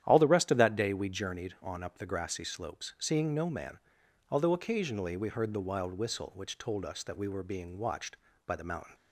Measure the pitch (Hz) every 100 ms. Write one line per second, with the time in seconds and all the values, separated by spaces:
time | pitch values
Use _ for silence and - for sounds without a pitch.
0 | - 147 147 170 - 127 110 107 101 98
1 | 98 95 98 90 92 - 95 90 90 -
2 | 95 92 82 - 82 - 82 - - -
3 | - 156 156 151 170 120 67 - _ _
4 | _ _ _ 143 170 175 - 226 165 104
5 | 87 90 107 120 110 104 95 98 90 92
6 | 113 - - 95 98 - - 104 82 -
7 | - 92 101 98 92 95 87 92 113 78
8 | - - _ _ - 82 85 82 - -
9 | _